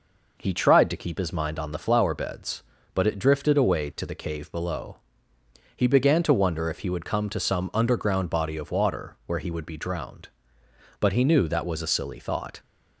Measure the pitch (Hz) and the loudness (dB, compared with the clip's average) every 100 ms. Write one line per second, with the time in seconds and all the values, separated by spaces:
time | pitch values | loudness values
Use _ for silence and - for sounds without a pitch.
0 | _ _ _ _ 101 87 139 165 92 82 | _ _ _ _ -4 0 6 6 6 0
1 | 87 82 87 85 76 78 76 78 - 117 | -4 -4 -4 -2 -4 -4 -6 -6 0 2
2 | 92 76 55 50 - - _ _ _ - | 2 0 -6 -8 -10 -12 _ _ _ 0
3 | 98 98 127 139 151 143 113 82 73 - | 0 2 2 2 2 2 4 2 -2 -6
4 | 78 78 80 76 71 85 87 73 - - | -8 -6 -6 -6 -6 -4 -4 -4 -6 -16
5 | _ _ _ _ _ - _ _ 123 135 | _ _ _ _ _ -20 _ _ 4 4
6 | 139 160 170 113 92 80 82 80 92 90 | 6 4 4 4 4 2 -4 -4 -4 -4
7 | - 107 104 101 - 92 92 110 117 113 | -2 -2 -2 -4 -2 -2 0 0 0 0
8 | 104 95 87 82 80 78 76 92 104 76 | 0 0 0 -2 -2 -4 -4 0 0 -2
9 | - - - 85 85 82 80 78 - 87 | -10 -16 -6 -4 -2 -6 -6 -8 -6 -6
10 | 69 82 - _ _ _ _ _ - _ | -6 -14 -20 _ _ _ _ _ -20 _
11 | 101 101 131 156 82 80 78 80 80 - | 2 4 4 4 4 -2 -2 -4 -4 -4
12 | 69 60 - 85 - - _ _ _ _ | -4 -8 -4 -4 -6 -14 _ _ _ _